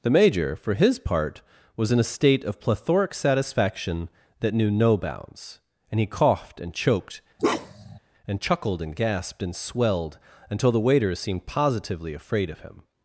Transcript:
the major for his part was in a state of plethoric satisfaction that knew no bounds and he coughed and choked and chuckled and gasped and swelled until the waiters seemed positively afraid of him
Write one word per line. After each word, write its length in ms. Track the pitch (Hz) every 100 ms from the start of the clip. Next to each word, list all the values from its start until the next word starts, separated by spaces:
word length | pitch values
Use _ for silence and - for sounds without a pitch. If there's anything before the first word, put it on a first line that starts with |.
the 60 | 120
major 460 | 151 208 98 71
for 180 | 78 -
his 240 | 101 214 262
part 440 | - 85 76 - _ _ _
was 160 | - 110
in 80 | 120
a 140 | 113
state 300 | - 143 135
of 160 | 92 -
plethoric 540 | - 104 - 180 202
satisfaction 960 | - 143 135 135 - 98 - - 85 85 _ _ _
that 140 | 110
knew 180 | 113 107
no 260 | 104 117 104
bounds 640 | 80 50 50 - - - _ _ _
and 80 | 110
he 80 | 107
coughed 520 | - 143 98 - -
and 140 | 85
choked 480 | - - 101 - - _ _ - - - - - - _ _ -
and 140 | 98
chuckled 400 | - 175 110 90
and 120 | 78
gasped 480 | 78 113 95 - -
and 140 | 92
swelled 640 | 85 - 120 117 90 80 - _ - -
until 240 | 104 127
the 100 | 117
waiters 380 | 113 139 101 87
seemed 260 | - 90
positively 720 | - - 147 113 - 87 82
afraid 340 | 73 - 110 90
of 120 | 78
him 260 | - - _ _